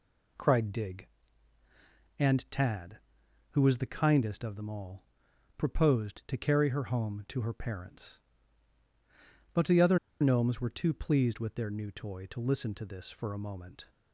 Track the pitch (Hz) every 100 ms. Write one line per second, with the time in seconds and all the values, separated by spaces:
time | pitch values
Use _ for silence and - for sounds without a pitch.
0 | _ _ _ - - 123 110 107 101 92
1 | - _ _ _ _ _ _ _ _ _
2 | _ - 139 131 - - 131 101 87 101
3 | _ _ _ _ _ 147 135 123 127 -
4 | 151 147 110 98 113 98 107 107 95 95
5 | _ _ _ _ _ - 147 - 160 123
6 | 107 - - 123 - 147 147 135 127 123
7 | 110 104 101 131 110 110 123 98 92 -
8 | - - _ _ _ _ _ _ _ _
9 | _ _ - _ _ - 165 175 175 185
10 | _ _ 139 123 120 120 120 - 170 -
11 | - 147 123 110 113 - 107 104 104 -
12 | 107 92 95 - 120 139 117 101 101 95
13 | - - 107 101 101 95 90 90 - _
14 | _